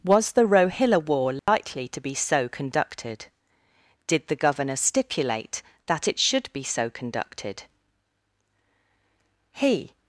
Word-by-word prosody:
Was 205 +4 +5
the 240 -2 +5
Rohilla 200 +3 +5
war 145 -5 0
likely 140 -3 -1
to - - -10
be 135 0 -7
so 125 -1 +1
conducted? 120 -4 -5 0.8
Did 160 -2 0
the 155 - 0
Governor 140 -2 0
stipulate 260 - 0 0.2
that - - 0
it - - 0
should 265 -1 +3
be 140 -1 -8
so 115 -2 -2
conducted? 120 0 -8 1.9
He 275 -1 0
150 Hz, 120 wpm, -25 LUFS, 135-205 Hz, 1.9 s, Was